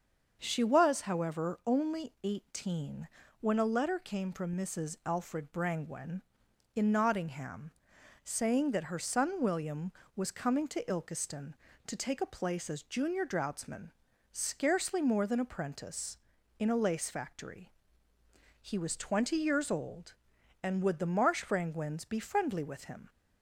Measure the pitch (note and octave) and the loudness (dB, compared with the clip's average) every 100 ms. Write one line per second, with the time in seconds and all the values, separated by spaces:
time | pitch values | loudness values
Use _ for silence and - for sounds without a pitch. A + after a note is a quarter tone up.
0 | _ _ _ _ - - A3+ D4 E4 C4+ | _ _ _ _ -4 2 6 8 8 4
1 | G3 F3 E3 D#3+ E3 - - C4 D#4 D#4+ | 0 0 0 0 -2 -2 2 2 2 -2
2 | D#4+ _ G3 G#3 _ - F#3+ E3+ C#3 C#3 | -6 _ -4 -4 _ -8 -4 -2 -4 -8
3 | D#3+ - - _ A3 A3 A3 A3+ D4+ F#4 | -12 -16 -20 _ 2 4 4 4 2 -2
4 | - G3+ F#3+ F3+ F3 F3 F#3+ - D#3 E3+ | -2 -4 -4 -4 -4 -2 -2 -4 -6 -6
5 | - E3+ F3 D#3+ D3 E3+ F3 D#3+ D3+ C3+ | -2 -2 -2 -8 -6 -2 0 -2 -4 -10
6 | C3+ F3+ _ _ _ _ _ - G#3+ G#3+ | -8 -8 _ _ _ _ _ 2 4 6
7 | A3+ G#3 E3 C#3 C3 F2+ D3+ _ _ - | 4 2 -4 -8 -10 -10 -14 _ _ -20
8 | - - - - A3+ B3 D4+ G3+ D#3+ E3+ | -20 -18 -8 0 4 4 4 0 -2 -6
9 | - - D4 F#4+ A#3 E3 D3+ D3 F3+ - | 0 2 2 2 0 0 -2 -4 -6 -8
10 | - - F#3+ - B3 C4 D4+ - - F3+ | -12 -4 -4 0 2 2 0 -4 -2 -2
11 | - D#3+ - C#3+ C#3+ - - - - - | -2 -8 -6 -6 -10 -14 -20 -20 -10 -6
12 | - C4+ F#4+ - F3+ F3 - D3+ - A#3+ | -4 -2 -4 -2 -2 -2 -4 -6 -4 -2
13 | D4+ F#4 E4+ F3 C#3+ - - - E3 _ | 0 0 0 0 -2 -6 -10 -12 -14 _
14 | _ _ _ - - - C#4 F4+ - F#4 | _ _ _ -6 -6 0 2 2 2 2
15 | C#4+ G#3+ G3+ A#3+ B3+ - C#3+ C#3+ F#2+ - | 4 4 2 0 -2 -4 -6 -6 -10 -8
16 | - - _ _ _ _ G#3+ A#3 G#3 E3 | -10 -12 _ _ _ _ 2 4 2 2
17 | - D3 B2 - - - F3+ _ _ _ | -2 -6 -8 -10 -14 -14 -20 _ _ _
18 | _ _ _ _ - _ - G3+ E3 - | _ _ _ _ -20 _ -4 -2 -2 -4
19 | - G3+ A#3+ D#4+ D#4 C#4+ C#4+ E3+ C3+ D#3 | 0 0 2 2 2 2 2 -2 -2 -10
20 | - - _ _ _ _ F#3 F#3+ F#3+ D#3+ | -16 -20 _ _ _ _ -2 2 2 2
21 | F3 F3+ C#4 F4 - F#3+ E3+ D#3+ D3+ D#3 | 0 4 4 2 0 0 0 -4 -4 -6
22 | - A3 - G#4 E4+ F3+ C#3+ C3+ - A#2+ | -4 -6 0 0 2 -2 -4 -8 -12 -14
23 | - _ _ _ | -16 _ _ _